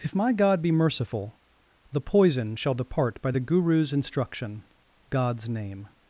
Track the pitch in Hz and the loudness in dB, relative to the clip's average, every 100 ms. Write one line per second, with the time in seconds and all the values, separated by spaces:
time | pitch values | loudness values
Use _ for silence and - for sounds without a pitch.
0 | - 190 233 214 196 190 170 160 160 - | -4 -2 0 2 4 4 2 2 2 0
1 | 123 110 101 - _ _ _ _ _ 143 | -4 -4 -8 -14 _ _ _ _ _ -6
2 | - 202 185 127 107 107 143 123 127 - | 2 4 4 4 -4 -4 -2 -2 -2 0
3 | 123 - 135 127 127 175 170 160 151 143 | -2 -2 -2 -2 0 2 4 2 2 -2
4 | - - 120 - 113 107 - _ _ _ | -2 -4 -4 -6 -10 -10 -16 _ _ _
5 | _ 135 123 120 113 113 101 98 98 _ | _ -2 -2 -2 -4 -6 -6 -10 -14 _